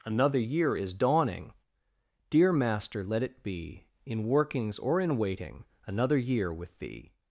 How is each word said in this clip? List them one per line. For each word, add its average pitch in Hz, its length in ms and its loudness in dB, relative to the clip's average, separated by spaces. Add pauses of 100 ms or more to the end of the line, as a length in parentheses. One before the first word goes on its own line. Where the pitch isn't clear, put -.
Another 127 360 2
year 131 360 0
is 92 180 -4
dawning! 120 600 0 (760)
Dear 175 220 6
Master, 110 520 0
let 110 180 0
it - 220 -6
be 85 440 -8 (180)
In 110 220 -4
workings 127 520 0
or 160 200 0
in 170 180 0
waiting, 95 480 -4 (200)
Another 123 320 0
year 120 360 0
with 82 260 -10
Thee. 57 340 -12 (160)